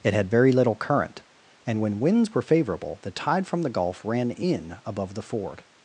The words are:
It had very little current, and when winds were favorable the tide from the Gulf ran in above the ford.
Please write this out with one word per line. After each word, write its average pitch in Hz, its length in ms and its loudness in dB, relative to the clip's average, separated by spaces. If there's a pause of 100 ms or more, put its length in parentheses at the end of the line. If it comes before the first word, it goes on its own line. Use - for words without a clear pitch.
It 107 100 2
had 101 180 0
very 123 220 6
little 123 240 4
current, - 460 -2 (440)
and 110 140 0
when 107 200 0
winds 208 340 2
were 123 80 2
favorable 95 600 0
the - 80 -8
tide 180 360 -2
from 175 160 -4
the 147 80 -2
Gulf 92 340 -2
ran 120 260 0
in 90 540 -4
above 98 300 -6
the 107 80 -8
ford. 92 420 -8 (200)